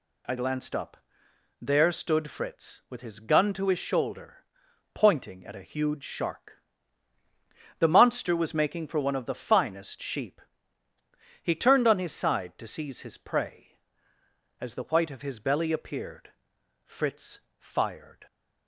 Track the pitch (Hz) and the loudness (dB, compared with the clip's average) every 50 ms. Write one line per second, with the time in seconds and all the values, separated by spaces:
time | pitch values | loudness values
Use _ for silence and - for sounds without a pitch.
0 | _ _ _ _ _ - 131 123 123 131 131 131 - - - 107 85 - - _ | _ _ _ _ _ -6 -4 -2 -2 -2 -2 -4 -4 -4 -4 -4 -6 -6 -12 _
1 | _ _ _ _ _ _ _ _ _ _ _ _ 127 127 143 147 156 175 170 - | _ _ _ _ _ _ _ _ _ _ _ _ -4 0 2 4 4 4 2 -2
2 | - - 160 160 151 143 - - 113 92 - - - - - - _ _ 127 120 | 0 0 0 0 0 -4 -6 -6 -6 -6 -6 -6 -6 -6 -6 -8 _ _ -12 -10
3 | - 117 104 - 110 110 156 170 202 208 190 - 196 190 185 - - - 196 170 | -10 -10 -10 -12 -2 4 4 4 4 2 -2 -2 0 0 0 0 -2 0 0 0
4 | 139 120 98 92 85 - - - _ _ _ _ _ _ _ _ _ _ _ - | 0 0 -6 -10 -14 -16 -20 -20 _ _ _ _ _ _ _ _ _ _ _ 6
5 | - 214 175 135 - 107 92 92 98 101 101 101 95 - - 151 151 151 151 143 | 6 6 6 4 -4 -10 -14 -12 -14 -12 -12 -12 -14 -10 -4 -2 -2 -2 -2 -4
6 | - - - - 127 95 80 - _ - - _ _ _ _ _ _ _ _ _ | -6 -10 -6 -4 -4 -4 -4 -8 _ -20 -20 _ _ _ _ _ _ _ _ _
7 | _ _ _ _ _ _ _ _ _ _ _ _ - - - _ 165 156 160 196 | _ _ _ _ _ _ _ _ _ _ _ _ -20 -20 0 _ 2 6 8 8
8 | 233 240 233 - - - 170 170 170 151 - 160 151 147 - 170 160 - - 156 | 8 8 4 0 0 0 0 0 0 -2 0 0 -2 0 -2 -8 -8 -2 -2 0
9 | 135 139 139 135 120 135 123 - - - 220 196 156 110 95 98 98 - - - | 0 0 -2 -2 -4 -6 -8 -8 2 4 4 4 4 0 -6 -10 -10 -10 -10 -8
10 | - - - 147 123 95 _ - - _ _ _ _ _ _ _ _ _ _ _ | -6 -6 -4 -6 -6 -8 _ -20 -20 _ _ _ _ _ _ _ _ _ _ _
11 | _ _ _ _ - - - _ _ - 165 - - 247 269 262 240 226 214 180 | _ _ _ _ -20 -20 -20 _ _ -2 -2 2 4 6 6 6 6 4 4 4
12 | 185 160 - - - 160 131 104 92 90 _ - 117 107 - - 156 143 127 - | 2 0 2 2 2 2 0 0 -4 -8 _ -8 -4 -4 -4 -2 -4 -6 -6 -8
13 | - 117 - - _ - - 151 110 90 - - - _ _ _ _ _ _ _ | -8 -8 -10 -12 _ -2 0 0 0 0 -8 -18 -20 _ _ _ _ _ _ _
14 | _ _ _ _ _ _ _ _ _ _ _ _ 131 120 - - 120 - 156 170 | _ _ _ _ _ _ _ _ _ _ _ _ -10 -8 -8 -8 -6 0 0 0
15 | 170 156 143 120 - 143 127 110 107 135 139 156 170 160 160 151 _ - 151 127 | 0 0 -6 -8 -8 -8 -8 -4 -2 -2 0 0 0 -2 -2 -4 _ -8 -8 -8
16 | 104 87 78 - _ - _ _ _ _ _ _ _ _ _ _ _ _ - - | -8 -8 -12 -14 _ -20 _ _ _ _ _ _ _ _ _ _ _ _ -6 -4
17 | 156 143 - - - - - - _ _ _ _ - - - 143 113 104 92 78 | -4 -4 -4 -6 -10 -10 -10 -12 _ _ _ _ -20 -4 -2 -2 -2 0 -4 -12
18 | 73 76 - _ - - _ _ _ _ _ _ _ | -18 -20 -20 _ -20 -20 _ _ _ _ _ _ _